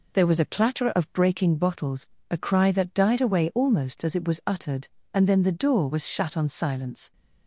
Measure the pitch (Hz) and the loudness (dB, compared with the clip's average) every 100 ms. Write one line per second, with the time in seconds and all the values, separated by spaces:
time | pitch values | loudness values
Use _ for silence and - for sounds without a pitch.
0 | _ - 170 170 - - 226 - 240 160 | _ 0 2 2 0 0 -2 0 -2 0
1 | 156 - 180 180 180 151 180 175 139 135 | -2 0 0 2 0 2 0 -2 -6 -6
2 | - - _ 165 - 190 190 190 180 - | -10 -20 _ -8 0 2 2 2 -2 0
3 | 202 240 247 185 160 240 269 185 131 - | 2 2 0 2 0 0 2 2 0 -4
4 | 160 180 165 160 - 190 - 135 - - | -4 -2 -2 -2 -4 -6 -4 -6 -6 -20
5 | _ 196 190 190 190 170 285 240 139 151 | _ 0 2 4 2 0 0 0 0 -2
6 | - - 165 165 151 - 151 131 127 - | -4 -4 -4 -2 -2 -2 -4 -4 -6 -10
7 | - _ _ _ | -16 _ _ _